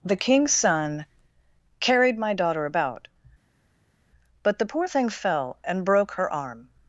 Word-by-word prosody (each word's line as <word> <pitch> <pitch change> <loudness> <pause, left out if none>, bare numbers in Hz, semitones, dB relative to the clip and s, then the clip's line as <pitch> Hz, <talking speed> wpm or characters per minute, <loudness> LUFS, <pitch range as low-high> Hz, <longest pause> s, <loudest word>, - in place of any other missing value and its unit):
The 200 +2 0
King's 270 +8 +3
son 150 - +2 0.7
carried 250 -1 +4
my 215 -1 -2
daughter 165 -5 -1
about, 145 - -3 1.4
but 205 0 +1
the 225 -2 -1
poor 335 +5 -2
thing 275 -9 0
fell 155 - -3
and 185 +1 -4
broke 200 +1 +3
her 185 0 -2
arm. 130 -5 -8
195 Hz, 140 wpm, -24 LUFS, 155-245 Hz, 1.4 s, carried